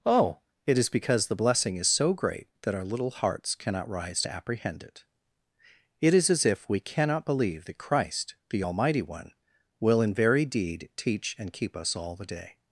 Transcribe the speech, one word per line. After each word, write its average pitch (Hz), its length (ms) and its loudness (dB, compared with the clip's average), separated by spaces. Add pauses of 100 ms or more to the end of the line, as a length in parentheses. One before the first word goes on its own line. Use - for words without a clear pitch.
Oh, 196 320 4 (280)
it 131 120 4
is 123 120 2
because 120 380 2
the 110 80 -2
blessing 110 420 0
is 90 100 0
so 160 260 2
great 107 340 -4 (160)
that 101 120 0
our 95 100 -6
little 123 260 -4
hearts - 440 -2
cannot 95 340 -4
rise 87 320 -4
to - 100 -4
apprehend 98 520 -6
it; - 200 -20 (960)
it 160 140 4
is 185 160 6
as 175 160 2
if - 240 2
we 101 100 2
cannot 151 460 -2
believe 107 400 0
that - 180 -14
Christ, - 520 -2 (140)
the 98 140 -2
Almighty 107 400 0
One, 82 300 -12 (480)
will 113 200 4
in 107 140 2
very 123 320 4
deed 85 500 -4
teach - 440 -4
and 101 120 -8
keep - 240 -6
us 82 200 -6
all 87 180 -8
the 92 140 -12
day. 85 300 -14 (140)